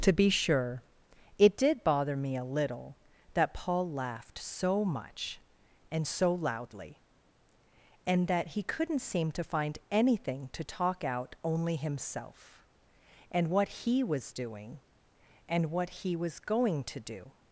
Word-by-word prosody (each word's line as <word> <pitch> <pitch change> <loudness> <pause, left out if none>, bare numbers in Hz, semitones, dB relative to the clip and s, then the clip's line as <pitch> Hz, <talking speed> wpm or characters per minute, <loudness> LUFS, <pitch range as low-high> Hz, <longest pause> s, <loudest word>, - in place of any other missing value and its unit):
To 195 - +8
be 200 +3 +6
sure, 130 -9 +3 0.5
it 205 -1 +10
did 275 0 +3
bother 145 -2 +3
me 135 -1 -2
a 125 - -3
little 135 -1 -3 0.4
that - - +4
Paul 180 0 -1
laughed 130 -6 -6
so 195 +3 0
much, 165 -8 -5 0.5
and 160 -2 -1
so 180 +4 +3
loudly, 125 -9 -5 1.1
and 180 -1 +3
that 175 -2 +1
he 205 +5 -3
couldn't 320 - -1
seem 165 -8 -1
to 170 - -3
find 150 -2 -2
anything 205 - +2
to - - -6
talk 180 +1 -2
out 125 -2 -3
only 165 +1 0
himself, 150 -4 -6 0.7
and 175 -2 +2
what 200 +3 +3
he 255 +3 +1
was 150 - -3
doing, 115 +2 -9 0.7
and 170 -2 +1
what 180 +1 -1
he 185 -2 -4
was 170 -2 -4
going 215 - +1
to - - -8
do. - - -12
165 Hz, 145 wpm, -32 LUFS, 140-185 Hz, 1.1 s, it